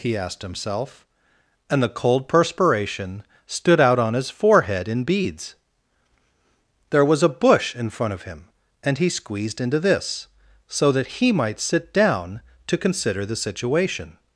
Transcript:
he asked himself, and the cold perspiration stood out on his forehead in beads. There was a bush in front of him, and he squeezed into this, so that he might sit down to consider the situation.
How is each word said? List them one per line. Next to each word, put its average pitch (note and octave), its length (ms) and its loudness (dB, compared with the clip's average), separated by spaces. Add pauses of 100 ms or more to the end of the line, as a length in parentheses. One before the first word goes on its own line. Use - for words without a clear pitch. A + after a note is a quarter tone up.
he A2+ 160 -2
asked F2+ 240 -8
himself, G#2 640 -8 (640)
and C#3 120 2
the A#2 80 2
cold B2+ 380 0
perspiration G#2+ 960 0 (240)
stood E3+ 320 2
out B2+ 200 6
on A2+ 140 0
his C3 160 -4
forehead G2+ 580 2
in A#2 160 -2
beads. B2 520 -4 (1300)
There C#3+ 160 4
was D3+ 180 4
a E3+ 60 4
bush - 460 2
in A#2+ 140 -6
front G#2+ 240 -4
of F2+ 100 -10
him, D#2+ 260 -16 (340)
and C#3 140 0
he F3 120 2
squeezed G#2+ 520 -6
into B2+ 180 -2
this, - 480 -2 (400)
so - 240 2
that C3 160 -2
he B3 240 0
might A2+ 280 -2
sit - 340 -4
down A2+ 480 0 (260)
to F3 100 -2
consider G#2+ 480 -2
the A2 100 -6
situation. A#2 840 -4 (180)